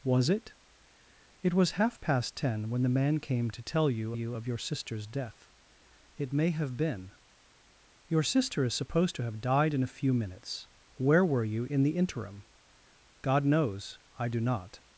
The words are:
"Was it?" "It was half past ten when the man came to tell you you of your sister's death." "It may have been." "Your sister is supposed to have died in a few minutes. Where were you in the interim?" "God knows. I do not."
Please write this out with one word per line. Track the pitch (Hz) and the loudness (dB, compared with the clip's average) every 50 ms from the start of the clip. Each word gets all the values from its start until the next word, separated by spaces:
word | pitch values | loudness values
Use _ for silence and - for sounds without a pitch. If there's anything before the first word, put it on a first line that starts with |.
| - | 2
"Was | 131 123 127 123 143 | 4 4 4 4 4
it?" | 190 220 - - - _ _ _ _ _ - _ _ _ - - - - - - - _ - | 2 0 -2 -12 -20 _ _ _ _ _ -20 _ _ _ -20 -20 -20 -20 -20 -20 -20 _ -2
"It | 180 170 | 2 4
was | 190 180 - | 4 2 2
half | - 180 208 240 - - | 2 0 0 0 0 -4
past | - - 143 127 113 - - | -2 0 0 0 0 -4 -6
ten | - - 131 110 107 107 110 | -4 -2 -2 0 -2 -2 -2
when | 120 123 | 0 2
the | 127 127 | 2 2
man | 123 135 135 143 156 156 | 4 2 2 2 2 0
came | - - 127 120 120 117 | 0 -2 0 0 0 -2
to | - - | -4 -6
tell | 117 - - 160 156 147 | -12 -4 -2 0 2 2
you | 120 110 110 113 | 0 0 -4 -4
you | 117 117 113 117 120 | -4 -4 -4 -4 -6
of | 113 113 | -6 -4
your | 127 120 | -4 -6
sister's | 113 - - 156 - - - 117 107 104 | -4 -4 -6 -6 -6 -6 -8 -8 -8 -8
death." | 104 113 139 127 113 - - - - - _ _ _ - _ _ - - - - - _ | -6 -6 -6 -8 -8 -12 -18 -20 -20 -20 _ _ _ -20 _ _ -20 -20 -20 -20 -20 _
"It | - 147 127 139 | -6 -6 -2 0
may | 147 156 175 | 2 2 2
have | 160 156 156 131 127 | 0 0 -2 -4 -2
been." | 120 156 165 123 92 92 95 - _ _ _ _ _ _ _ _ _ _ _ _ _ _ _ _ _ _ - | -2 -2 -2 -2 -6 -10 -14 -18 _ _ _ _ _ _ _ _ _ _ _ _ _ _ _ _ _ _ 0
"Your | 165 160 147 | 0 2 2
sister | - - 262 254 - - 156 131 | 4 2 2 0 2 0 0 0
is | 120 - | 0 0
supposed | - 127 - - 165 180 175 - | -4 -6 0 2 2 2 2 0
to | - 120 | -4 -6
have | 117 107 110 | -6 -6 -4
died | 107 123 131 139 151 160 147 | -2 2 2 4 4 2 2
in | 131 131 | 0 0
a | |
few | 127 - - - 131 127 | -2 -2 -2 0 2 2
minutes. | 120 110 95 90 95 - - - - - - _ _ _ _ _ | 2 0 -2 -6 -12 -12 -12 -12 -12 -14 -18 _ _ _ _ _
Where | - 127 139 151 175 190 | 0 2 4 6 6 4
were | 170 139 123 113 | 4 2 0 0
you | 107 110 113 123 | 0 -2 -4 -4
in | - 143 139 139 | 0 2 2 2
the | 147 165 | 2 2
interim?" | 175 180 180 - 120 101 98 101 101 - _ _ _ _ _ _ _ _ _ _ _ _ _ _ _ | 0 0 0 -2 -8 -8 -10 -12 -16 -20 _ _ _ _ _ _ _ _ _ _ _ _ _ _ _
"God | - 135 135 139 139 | -2 0 0 2 4
knows. | 143 147 160 156 113 98 98 - - - - _ _ _ | 4 4 4 2 0 -2 -6 -10 -12 -16 -18 _ _ _
I | - 120 120 | -6 -6 -2
do | 117 117 | -2 0
not." | 113 123 127 98 90 - - - _ _ _ | 0 0 0 -2 -4 -12 -20 -20 _ _ _